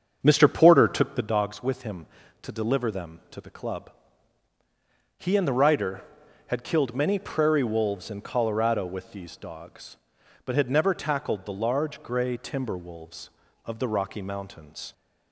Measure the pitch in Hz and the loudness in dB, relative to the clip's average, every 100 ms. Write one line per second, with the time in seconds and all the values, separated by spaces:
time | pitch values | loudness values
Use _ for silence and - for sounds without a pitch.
0 | _ _ 143 - 147 - 165 156 113 - | _ _ 4 8 6 10 10 10 6 4
1 | 143 - 104 107 104 - 123 131 113 92 | -2 -2 0 0 0 -2 -6 -4 -8 -10
2 | 78 - - _ - 110 110 131 117 95 | -14 -20 -20 _ -10 -4 -2 0 -2 -4
3 | 85 80 _ - 95 - 120 90 - _ | -8 -14 _ -16 -16 -10 -6 -6 -10 _
4 | _ _ _ _ _ _ _ _ _ _ | _ _ _ _ _ _ _ _ _ _
5 | _ _ 175 202 170 123 143 147 98 98 | _ _ -2 0 2 4 4 4 -2 -6
6 | - - - - - 123 - 160 135 127 | -16 -20 -20 -20 -6 -6 0 0 0 0
7 | 160 196 - - 156 156 120 110 107 101 | 0 -2 -4 0 2 2 2 0 0 -2
8 | - 101 - 127 113 107 113 113 90 92 | -8 -10 -4 -2 0 0 0 0 -2 -6
9 | - 101 87 - 92 80 87 - - - | -8 -14 -12 -12 -14 -12 -16 -18 -20 -20
10 | _ _ _ - - 131 123 143 180 175 | _ _ _ -14 -2 0 2 2 2 -2
11 | 156 143 - 104 98 98 113 135 151 - | -2 -4 -2 -4 -4 -4 -2 0 -4 -8
12 | - 123 127 123 - 135 120 92 87 82 | -6 -4 -2 -6 -6 -6 -4 -6 -8 -14
13 | 82 - - _ _ _ - 113 123 104 | -14 -16 -20 _ _ _ -12 -6 -2 -2
14 | 98 107 95 101 98 - 78 - - _ | -2 -6 -6 -8 -10 -16 -18 -16 -16 _
15 | _ _ _ | _ _ _